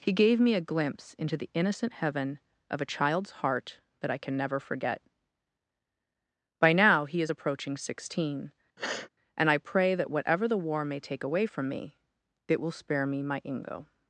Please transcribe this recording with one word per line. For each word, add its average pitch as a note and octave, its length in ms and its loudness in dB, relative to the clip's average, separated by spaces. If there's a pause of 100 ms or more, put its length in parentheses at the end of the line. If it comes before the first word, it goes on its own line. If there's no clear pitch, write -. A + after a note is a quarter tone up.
He G3+ 120 0
gave A3 260 6
me A#3+ 160 6
a E3+ 120 -2
glimpse D3+ 520 -2
into D#3 180 -2
the - 160 -8
innocent F#3 400 -2
heaven C#3+ 460 -2 (320)
of D3 100 -4
a C#3+ 60 -2
child's D#3+ 540 -2
heart C3 400 -4 (180)
that C#3+ 100 -4
I C3 80 -2
can C3+ 180 -6
never C3+ 240 -2
forget. B2+ 400 -6 (1600)
By E3 140 8
now F3 320 6
he E3 160 -2
is D#3+ 100 -2
approaching C#3+ 480 -4
sixteen, D3 760 -6 (840)
and D#3 140 2
I D3 80 4
pray F#3 380 2
that F3 160 -2
whatever E3 360 0
the A3+ 100 0
war D#3 280 -2
may C#3+ 140 -4
take - 240 -8
away D#3 240 0
from C3+ 200 -4
me - 280 -8 (520)
it - 140 2
will E3 100 -4
spare C#3 360 -2
me C#3 160 -4
my C#3 180 -4
Ingo. - 460 -10 (220)